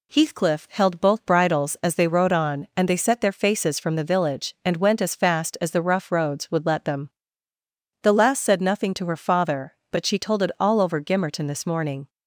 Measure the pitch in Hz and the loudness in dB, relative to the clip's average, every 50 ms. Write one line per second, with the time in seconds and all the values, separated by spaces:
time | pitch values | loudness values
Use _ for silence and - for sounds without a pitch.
0 | _ _ - 285 311 302 - - 196 165 151 156 - _ - - 196 190 175 165 | _ _ 2 2 2 2 0 -2 0 0 0 -2 -6 _ 0 2 2 2 2 2
1 | - 196 214 220 _ - 180 175 180 175 165 147 143 151 - - - 175 - - | 2 2 2 2 _ 2 4 4 4 4 2 0 0 -2 -4 -4 -4 -2 2 2
2 | 175 165 165 175 185 180 175 165 156 147 143 143 - _ _ - 185 180 180 175 | 0 2 2 2 2 2 2 0 0 0 -2 -6 -8 _ _ -2 0 0 0 0
3 | - - 233 233 - 202 190 - - 202 214 - - 165 147 - - 170 160 160 | 0 0 0 2 0 -2 -2 0 0 0 0 0 -2 -2 -2 -2 -4 -4 -2 -2
4 | 151 160 180 190 175 147 135 - - - - _ _ 180 175 165 190 208 220 220 | -2 0 0 0 0 -2 -2 -4 -8 -12 -12 _ _ -4 -2 2 2 0 2 2
5 | 196 175 - _ - 180 170 160 165 - - - 175 160 - 175 165 180 180 190 | -2 -4 -2 _ 0 0 2 0 -2 -6 -6 -6 -6 -2 -2 0 0 2 -2 -2
6 | - - 180 170 160 147 143 139 - - 165 160 156 170 156 147 _ - 147 139 | -2 -2 0 0 0 0 -4 -6 -6 -2 -2 -2 0 0 -2 -2 _ -4 -4 -4
7 | 143 - _ _ _ _ _ _ _ _ _ _ _ _ _ _ _ _ _ _ | -8 -12 _ _ _ _ _ _ _ _ _ _ _ _ _ _ _ _ _ _
8 | - 208 208 208 214 262 277 - - - 202 175 185 185 202 - - 190 185 - | 2 2 4 4 4 2 2 0 0 0 0 2 2 -2 -2 -2 -2 -4 -4 -4
9 | 190 170 165 - - - 180 180 175 165 147 135 135 147 _ _ _ _ - 170 | -4 -6 -6 -6 -2 0 0 0 0 0 -2 -6 -6 -12 _ _ _ _ -6 -4
10 | - - 208 190 - - 214 202 190 180 - _ 190 202 226 220 190 170 170 151 | -2 -2 -4 -4 -2 -2 -2 0 0 -4 -2 _ 0 2 2 2 2 0 -2 -6
11 | 143 - 185 196 180 147 - - 151 143 147 - - 170 170 165 160 147 135 135 | -2 -2 -2 -2 0 -4 -4 -6 -6 -6 -6 -6 -6 -4 -4 -2 -4 -4 -6 -8
12 | 139 _ _ _ _ | -12 _ _ _ _